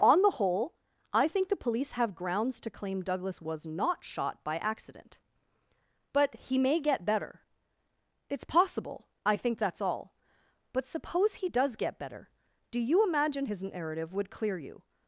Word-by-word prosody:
On 375 - +9
the 410 - +8
whole, 200 - 0 0.4
I 270 - +6
think 375 +3 0
the 405 - +3
police 250 -2 -1
have 235 -6 0
grounds 205 +8 -1
to 225 - -5
claim 195 -2 -5
Douglas 185 0 -3
was 160 0 -6
not 190 - 0
shot - - -3
by 155 +1 -1
accident." 215 +5 -6 0.9
"But 285 0 +4
he 260 - -2
may 265 +5 +4
get 290 - +1
better." 215 +1 -1 0.8
"It's 280 -2 -5
possible; 360 +4 +2 0.2
I 210 0 +5
think 235 +1 -1
that's - - 0
all. - - -3 0.6
But 260 0 -1
suppose 355 +7 +1
he 370 - -2
does 265 -6 +2
get - - -3
better? - - -10 0.4
Do 240 - -1
you 325 - +5
imagine 295 -6 +2
his 210 -7 -3
narrative 160 -3 -5
would 200 +1 -2
clear 210 -4 -2
you?" 145 - -12
235 Hz, 165 wpm, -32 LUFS, 190-290 Hz, 0.9 s, On